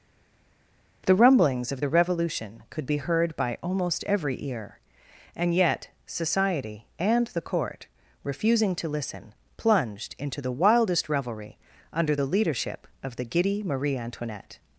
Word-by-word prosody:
The 185 - +8
rumblings 180 - +6
of 140 -1 -6
the 145 - -1
Revolution 170 - +1
could 155 -4 -6
be 150 +1 0
heard 165 +2 0
by 120 -1 -2
almost 180 -1 -1
every 155 -12 -1
ear; 120 -7 -7 0.6
and 175 0 0
yet 180 -2 +3 0.2
society 160 - -1
and 230 +6 +3
the 170 - -4
court, - - -4 0.3
refusing 210 - +1
to 165 - -3
listen, 145 -7 -6 0.2
plunged 140 - +1
into 145 0 -5
the 130 -1 -3
wildest 185 - +4
revelry 120 -7 -4 0.3
under 155 -2 +1
the 140 -1 0
leadership 160 - -1 0.2
of 135 -3 -7
the 125 - -4
giddy 195 - 0
Marie 140 -4 -1
Antoinette. 115 -3 -8
155 Hz, 140 wpm, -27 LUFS, 130-185 Hz, 0.6 s, The